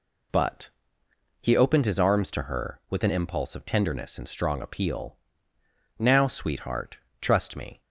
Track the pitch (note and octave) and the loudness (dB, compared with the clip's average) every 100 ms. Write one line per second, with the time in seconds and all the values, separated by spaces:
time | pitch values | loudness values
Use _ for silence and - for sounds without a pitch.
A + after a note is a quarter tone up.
0 | _ _ _ F#2 A#1 - - _ _ _ | _ _ _ 0 0 -4 -20 _ _ _
1 | _ _ _ _ - A#2 C3 D#3 A2+ F2 | _ _ _ _ 2 4 4 4 2 2
2 | F#2 G#2 F#2+ - C2+ B1+ G#1+ - _ G2 | 4 4 0 -4 -4 -6 -6 -10 _ -2
3 | G#2+ F2 F2 D#2+ C2 - - G#2+ F2+ C2+ | 0 0 -2 -4 -4 -6 -2 0 0 -2
4 | - - A#1+ - E2 C#2+ G#1+ - G2 A#2+ | -6 -8 -8 -4 -2 -2 -6 -4 -4 -2
5 | F2+ _ _ _ _ _ _ _ _ _ | -8 _ _ _ _ _ _ _ _ _
6 | A#2 C3+ C#3 - F2 C#2 - A#1+ - - | 4 4 4 0 -2 -4 -4 -6 -6 -14
7 | _ _ - G2+ - - A#1 - _ | _ _ 2 2 2 -4 -10 -14 _